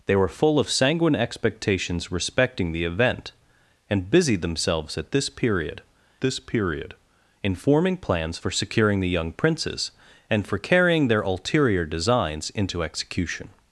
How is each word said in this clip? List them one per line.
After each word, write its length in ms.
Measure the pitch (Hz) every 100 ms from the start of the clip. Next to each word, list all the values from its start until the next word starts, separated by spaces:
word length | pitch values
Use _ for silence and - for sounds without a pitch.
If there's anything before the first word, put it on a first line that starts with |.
They 100 | -
were 120 | 98 92
full 320 | - 156 147
of 100 | -
sanguine 460 | - 131 165 165
expectations 960 | 120 117 - 113 - - 92 - 87 -
respecting 600 | 90 - - 127 - 87
the 140 | 80
event, 480 | 85 87 123 85 - _ _ _ _ _ _
and 200 | 101 92
busied 320 | 160 160 98
themselves 560 | 85 82 - 82 78 -
at 140 | -
this 180 | 139 139
period 520 | - 120 95 76 - - _ _ _
this 200 | 131 -
period, 540 | - 120 92 71 - - _ _ _ _
in 140 | 101 90
forming 420 | - 147 185 180
plans 400 | - 87 80
for 160 | 82 95
securing 480 | - 104 - 107 101
the 80 | 92
young 220 | 87 82
princes, 600 | - 160 160 - - - _ - - _
and 160 | 110 98
for 100 | 98
carrying 520 | - 180 180 165 135
their 120 | 107
ulterior 640 | 98 92 - 156 135 92
designs 640 | 80 80 92 123 82 78 -
into 320 | - 95 87
execution. 680 | 82 - - - 85 - - _ _